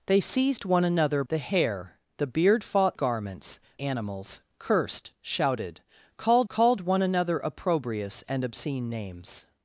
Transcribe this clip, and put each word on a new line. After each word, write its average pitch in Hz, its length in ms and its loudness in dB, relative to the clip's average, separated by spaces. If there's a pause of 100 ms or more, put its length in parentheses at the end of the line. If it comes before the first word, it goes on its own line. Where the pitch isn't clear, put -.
They 196 140 4
seized 262 460 0
one 180 180 4
another 156 460 2
the 156 100 -2
hair, 117 600 -2 (200)
the 143 80 0
beard 185 360 2
fought 190 360 0
garments 104 680 -4 (220)
animals, 104 600 -6 (160)
cursed, - 540 -2 (100)
shouted, 113 580 -2 (380)
called 240 320 4
called 233 320 4
one 185 220 2
another 180 360 0
opprobrious 123 880 -2
and 135 160 0
obscene 123 460 -4
names. 95 580 -8 (180)